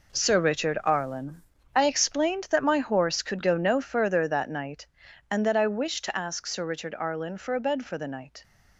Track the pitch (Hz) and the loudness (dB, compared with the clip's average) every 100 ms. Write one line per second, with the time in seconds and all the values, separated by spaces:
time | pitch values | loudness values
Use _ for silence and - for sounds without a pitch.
0 | _ - - 202 160 156 160 151 - 151 | _ -2 4 4 4 2 0 0 2 2
1 | 135 131 135 165 - _ _ 262 285 277 | 0 -6 -8 -12 -20 _ _ 2 2 2
2 | - 277 311 381 381 311 285 302 254 208 | 0 2 0 0 0 2 4 2 2 2
3 | 170 - - 190 185 170 180 262 - 240 | 2 0 -4 -2 2 2 2 2 0 0
4 | 214 180 160 147 - 151 139 147 - _ | 2 2 2 0 -2 -6 -8 -12 -18 _
5 | - - _ 208 214 220 214 208 311 - | -20 -20 _ 0 2 4 2 0 -2 -4
6 | - - 175 170 - - 165 160 165 - | -4 -4 -6 -8 -8 -6 -6 -6 -8 -6
7 | 160 160 165 190 - 254 254 285 247 160 | -4 -4 -6 -8 -4 -2 -2 -4 -4 -6
8 | 147 135 131 - _ _ _ | -6 -8 -12 -20 _ _ _